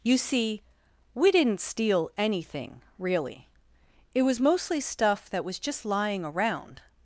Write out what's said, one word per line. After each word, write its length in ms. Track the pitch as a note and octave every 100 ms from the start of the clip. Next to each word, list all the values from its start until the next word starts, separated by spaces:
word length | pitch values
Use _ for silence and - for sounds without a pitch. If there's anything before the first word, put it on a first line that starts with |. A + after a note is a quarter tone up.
You 140 | A3+ B3+
see, 460 | - B3+ A3 G#3+ _ _ _ _ _
we 180 | A#3 F#4
didn't 300 | F#4 B3+ G3
steal 480 | - - A3 F#3 D#3+ -
anything, 640 | G#3+ G3 D#3+ D3 A#2+ B2 - -
really. 500 | F#3 F3+ B2+ G2+ - _ _ _ _ _ _
It 80 | B3+
was 160 | C4 A#3
mostly 420 | C4+ F4 - D#4
stuff 480 | - - A3 G3+ -
that 160 | F#3
was 140 | E3+ F#3
just 260 | - F#3+
lying 400 | G#3+ G3+ G#3 G3
around. 560 | D#3+ E3 A3 D#3+ A2 C3+ - _